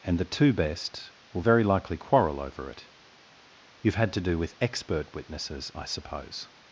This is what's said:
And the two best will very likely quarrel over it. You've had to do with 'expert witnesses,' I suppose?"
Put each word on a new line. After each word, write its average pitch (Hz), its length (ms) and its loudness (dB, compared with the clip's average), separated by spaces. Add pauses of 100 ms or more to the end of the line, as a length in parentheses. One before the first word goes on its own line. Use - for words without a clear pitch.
And 87 160 0
the 90 60 0
two 143 280 4
best - 580 -4 (220)
will 90 80 -2
very 113 240 6
likely 95 340 2
quarrel 80 440 2
over 67 300 -8
it. - 180 -18 (920)
You've 107 160 0
had 107 180 0
to 104 60 0
do 87 180 0
with 82 220 -4
'expert 90 540 -4
witnesses,' 76 600 -10
I 78 100 -10
suppose?" - 640 -10 (240)